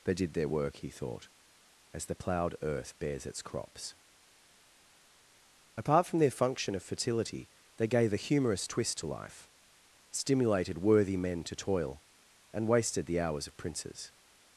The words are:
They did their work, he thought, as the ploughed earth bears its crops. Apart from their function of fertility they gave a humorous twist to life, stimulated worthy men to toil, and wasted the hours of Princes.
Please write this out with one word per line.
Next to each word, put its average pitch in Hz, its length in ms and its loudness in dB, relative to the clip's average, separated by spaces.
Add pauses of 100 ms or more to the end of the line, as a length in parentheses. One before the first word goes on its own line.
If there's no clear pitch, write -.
They 95 100 0
did 87 200 -2
their 76 160 0
work, 71 300 -2
he 71 120 -10
thought, 62 400 -10 (640)
as 85 120 -8
the 87 100 -6
ploughed 87 460 0
earth 71 380 -4
bears 71 260 -4
its - 180 -10
crops. - 520 -10 (1800)
Apart 151 300 4
from 170 120 0
their 143 120 6
function 127 440 0
of 92 80 -4
fertility - 680 -4 (280)
they 113 100 2
gave 117 260 4
a 101 100 0
humorous 127 440 2
twist - 320 -2
to 82 80 -8
life, 53 420 -10 (640)
stimulated 104 680 2
worthy 98 380 6
men 90 280 -2
to - 100 -8
toil, 76 460 -2 (520)
and 110 140 -2
wasted 110 400 2
the 85 120 0
hours 78 280 -2
of - 100 -18
Princes. - 560 -10 (440)